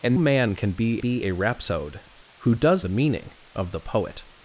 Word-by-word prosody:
And 120 +1 +3
man 135 - +4
can 100 0 -2
be 115 +4 -1
be 120 -1 -2
a 95 -2 -1
rhapsode 75 -5 -1 0.4
who 120 - +4
does 160 +11 +4
the - - -4
meaning 130 +7 0 0.2
of 95 -2 -4
the - - -6
poet. - - -4
115 Hz, 190 wpm, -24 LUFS, 95-130 Hz, 0.4 s, man